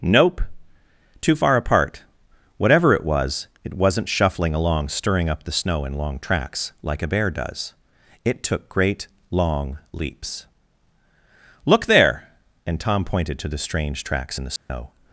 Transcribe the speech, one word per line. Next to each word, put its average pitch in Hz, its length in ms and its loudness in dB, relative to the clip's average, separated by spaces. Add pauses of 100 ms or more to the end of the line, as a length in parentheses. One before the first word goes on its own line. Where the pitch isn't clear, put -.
"Nope. 143 400 2 (800)
Too 160 140 2
far 143 220 2
apart. - 460 2 (540)
Whatever 143 360 6
it - 100 2
was, 71 440 -2 (160)
it - 100 -10
wasn't 95 360 2
shuffling 90 440 0
along 78 360 0
stirring 92 400 0
up 76 140 -4
the - 80 -8
snow 78 340 -2
in 67 80 -6
long 71 260 -4
tracks, - 600 -6
like 73 200 -6
a 82 60 -4
bear 101 220 -2
does. - 440 -8 (520)
It 123 180 -2
took - 260 -4
great, 98 380 0 (220)
long 76 500 -2 (140)
leaps. - 540 -10 (1160)
Look 185 200 4
there," 113 440 4 (360)
and 82 140 -2
Tom 101 260 0
pointed 76 340 -2
to - 80 -8
the 73 100 -4
strange 73 460 -4
tracks - 360 -6
in 67 80 -8
the 67 60 -8
snow. 62 400 -10 (220)